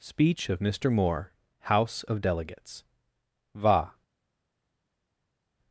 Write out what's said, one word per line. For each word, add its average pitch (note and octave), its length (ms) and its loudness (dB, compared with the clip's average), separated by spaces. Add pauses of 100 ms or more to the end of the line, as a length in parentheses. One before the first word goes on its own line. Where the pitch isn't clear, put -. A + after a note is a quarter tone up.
(Speech - 460 0
of F#2+ 140 -2
Mister G2+ 280 -2
Moore, F#2 440 0 (300)
House A2 420 0
of G#2+ 160 -4
Delegates, E2 640 -6 (680)
Va. G2+ 420 2 (1700)